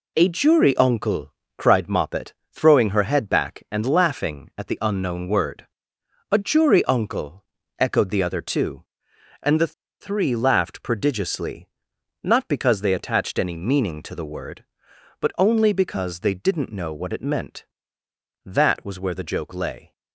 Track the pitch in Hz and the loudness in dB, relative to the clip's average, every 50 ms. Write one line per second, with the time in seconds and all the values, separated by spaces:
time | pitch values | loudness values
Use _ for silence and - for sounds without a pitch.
0 | _ _ _ 160 170 190 170 - - 302 330 330 226 143 - - 131 127 120 110 | _ _ _ 2 2 2 2 0 2 4 4 6 4 4 4 4 4 4 2 0
1 | - 110 95 80 76 - _ _ _ _ _ - - 123 104 95 87 87 101 92 | 0 -2 -2 -2 -4 -8 _ _ _ _ _ 0 4 4 4 4 4 0 0 0
2 | 80 - - 78 67 - _ _ _ _ _ - - 160 151 135 113 101 95 107 | 0 0 -4 -8 -8 -8 _ _ _ _ _ 4 6 6 6 8 4 2 2 0
3 | 98 104 143 143 110 95 - 82 73 73 _ - - _ 104 107 110 127 147 180 | 0 2 0 -2 0 2 0 0 0 -2 _ -18 -12 _ -4 -2 0 2 2 2
4 | 180 160 131 - 98 82 76 69 69 - _ - 104 - 113 - 107 107 101 95 | 2 2 0 -4 -6 -6 -6 -8 -14 -16 _ -12 -6 -6 -4 -2 -2 -2 0 0
5 | 92 90 87 90 90 90 104 101 82 71 - - - _ _ _ _ _ _ _ | -2 -2 -4 -4 -2 0 0 0 0 -2 -6 -12 -20 _ _ _ _ _ _ _
6 | _ _ _ _ _ _ - 208 208 - - 311 320 302 226 175 - - 131 120 | _ _ _ _ _ _ -2 0 0 0 2 2 4 6 4 4 4 2 0 0
7 | 110 - - 92 76 73 82 98 _ _ _ _ _ _ _ _ 127 127 - 120 | 0 -2 -4 -6 -6 -6 -10 -18 _ _ _ _ _ _ _ _ -2 0 2 0
8 | 104 92 107 98 90 90 90 87 80 - - 156 120 80 69 73 _ _ _ _ | 0 2 0 0 0 0 -2 -4 -6 -4 -2 -2 -2 -2 -4 -10 _ _ _ _
9 | _ _ _ _ _ _ - _ - 147 151 156 165 - _ _ _ _ _ _ | _ _ _ _ _ _ -20 _ 0 0 2 2 2 -2 _ _ _ _ _ _
10 | - - 202 214 190 139 120 113 117 131 120 95 85 - - - - - 117 104 | -10 -6 -4 -2 0 0 0 0 2 2 2 2 0 -2 -8 -12 -4 -4 -2 0
11 | 98 147 131 - 92 - - - 87 78 58 - 87 _ _ _ _ _ _ _ | 0 -2 0 -2 -4 -6 -4 -6 -6 -6 -6 -8 -16 _ _ _ _ _ _ _
12 | _ _ _ _ - 175 220 262 - _ 151 120 - 127 110 95 101 101 95 85 | _ _ _ _ -2 0 0 0 0 _ -4 0 2 0 0 2 0 -2 -2 -2
13 | - - 117 104 92 - - 110 95 90 85 82 87 110 139 147 117 87 76 76 | -4 -2 -4 -2 -2 -2 -4 -4 -4 -2 -4 -6 -2 0 0 0 0 -2 -4 -8
14 | - - 92 82 80 73 76 71 65 69 - - _ _ _ _ _ _ _ - | -10 -10 -10 -8 -8 -8 -8 -10 -10 -10 -12 -14 _ _ _ _ _ _ _ -20
15 | _ _ _ _ - 147 - - 190 214 233 220 220 214 196 175 185 - - 98 | _ _ _ _ -4 -4 0 2 2 2 4 4 2 2 2 0 -2 -2 -2 -4
16 | 92 90 87 - - 104 98 92 _ 190 185 170 131 - 107 95 87 80 78 76 | -4 -4 -6 -2 -2 -2 -2 2 _ -2 0 0 -4 -4 -4 -6 -6 -6 -4 -6
17 | 90 90 110 - - 143 147 120 73 - _ - _ _ _ _ _ _ _ _ | -6 -6 -6 -6 -4 -4 -4 -4 -6 -8 _ -20 _ _ _ _ _ _ _ _
18 | _ _ _ _ _ _ _ _ _ 95 92 127 151 131 - - _ 101 95 90 | _ _ _ _ _ _ _ _ _ -6 0 0 2 2 0 -2 _ -10 -8 -4
19 | 95 92 87 85 90 - 95 85 76 - 92 90 90 78 65 58 - _ _ _ | -4 -4 -4 -4 -6 -4 -4 -6 -6 -6 -6 -6 -6 -6 -6 -10 -18 _ _ _
20 | _ _ | _ _